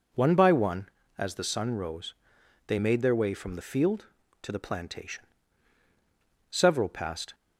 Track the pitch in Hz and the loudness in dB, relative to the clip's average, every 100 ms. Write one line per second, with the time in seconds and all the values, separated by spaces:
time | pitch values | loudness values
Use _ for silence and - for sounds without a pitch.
0 | _ - 135 175 185 156 101 90 101 _ | _ 0 4 6 6 6 2 -2 -10 _
1 | _ - 98 - 92 113 113 113 87 80 | _ -8 -6 -4 -6 -4 -4 -4 -6 -8
2 | - _ _ _ _ _ - 107 107 120 | -12 _ _ _ _ _ -4 0 2 2
3 | 127 117 104 95 98 90 - 131 170 214 | 2 2 0 -2 -8 -10 -6 0 0 0
4 | - _ _ _ - 101 - 95 85 - | -10 _ _ _ -10 -10 -6 -8 -8 -14
5 | 92 - _ _ _ _ _ _ _ _ | -14 -16 _ _ _ _ _ _ _ _
6 | _ _ _ _ _ - 180 147 95 - | _ _ _ _ _ 4 4 4 -2 -2
7 | 82 85 - - _ | -8 -8 -14 -18 _